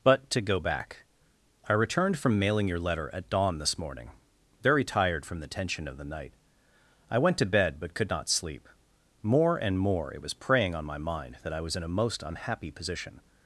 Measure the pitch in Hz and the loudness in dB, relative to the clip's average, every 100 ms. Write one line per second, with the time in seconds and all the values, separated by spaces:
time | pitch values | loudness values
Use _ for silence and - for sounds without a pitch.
0 | 131 135 - 127 101 92 82 71 - - | 6 4 2 -2 0 0 2 -2 -6 -16
1 | _ _ _ _ _ _ - 107 113 - | _ _ _ _ _ _ 0 2 4 2
2 | 190 165 135 104 98 107 101 87 85 82 | 2 2 2 4 4 2 2 0 0 -2
3 | 73 92 - 98 98 80 73 - 78 67 | -4 -8 -2 2 2 0 -4 -4 -8 -10
4 | 60 - _ _ _ _ 127 147 117 107 | -14 -20 _ _ _ _ 2 2 2 2
5 | 92 80 - 87 73 - 92 - 76 65 | 2 0 -4 -10 -8 -6 -6 -6 -8 -8
6 | 71 78 67 _ _ _ _ _ _ _ | -10 -8 -10 _ _ _ _ _ _ _
7 | _ 117 175 175 104 101 87 71 85 - | _ 2 2 2 2 4 4 0 -10 -4
8 | 104 85 - - 82 67 - _ _ _ | -2 -2 -2 -2 -2 -10 -16 _ _ _
9 | _ _ 107 135 165 170 101 95 98 90 | _ _ 2 4 4 2 0 2 2 0
10 | 69 69 76 - - 131 95 82 76 73 | -2 -8 -10 -10 2 2 2 -2 -6 -6
11 | 80 82 64 64 80 78 82 87 82 90 | -4 -6 -8 -10 -6 -6 -4 -6 -4 -2
12 | 117 - 76 82 - 113 80 - 82 85 | -2 -4 -8 -8 -8 -8 -8 -10 -8 -8
13 | - - _ _ | -10 -16 _ _